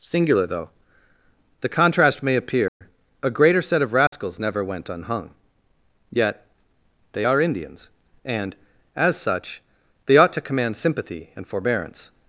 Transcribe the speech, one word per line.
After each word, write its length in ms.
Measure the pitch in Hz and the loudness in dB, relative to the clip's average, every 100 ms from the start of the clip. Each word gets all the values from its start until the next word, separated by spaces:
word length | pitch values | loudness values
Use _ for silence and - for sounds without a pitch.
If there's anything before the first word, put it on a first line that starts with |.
Singular 460 | - 175 165 107 87 | -2 0 4 2 2
though 220 | 87 82 _ _ _ _ _ _ _ _ _ | -4 -8 _ _ _ _ _ _ _ _ _
the 80 | 131 | -4
contrast 540 | - 170 - 147 - | 2 2 4 2 2
may 120 | 135 | 0
appear, 520 | 127 - 127 98 _ - _ _ _ | -2 0 0 0 _ -20 _ _ _
a 80 | 135 | -6
greater 320 | 117 151 180 | 4 4 4
set 220 | - 165 | 0 0
of 100 | 131 | 2
rascals 460 | 123 143 - 95 85 | 2 0 0 -10 -4
never 240 | 107 101 | -4 -2
went 260 | 95 92 - | -4 -8 -8
unhung; 400 | 87 92 117 80 _ _ _ _ _ _ _ _ | -10 -6 -6 -6 _ _ _ _ _ _ _ _
yet, 380 | 117 110 - _ _ _ _ _ _ _ | 0 0 -2 _ _ _ _ _ _ _
they 140 | 98 117 | -4 0
are 160 | 135 | 2
Indians, 480 | 170 104 71 67 - _ _ _ | 0 -2 -8 -16 -20 _ _ _
and, 320 | 135 113 98 - _ _ _ - | -8 -6 -6 -10 _ _ _ -2
as 220 | 165 - | -2 0
such, 440 | - 92 - - _ _ _ _ - | -4 -4 -6 -18 _ _ _ _ 4
they 100 | 139 | 6
ought 160 | 175 | 6
to 100 | - | 2
command 360 | - 135 117 107 | -4 -2 -2 0
sympathy 540 | 165 143 - 85 - - | -2 -2 -8 -12 -12 -16
and 100 | 92 | -8
forbearance. 680 | 101 110 113 82 - - _ | -4 0 -2 -4 -14 -20 _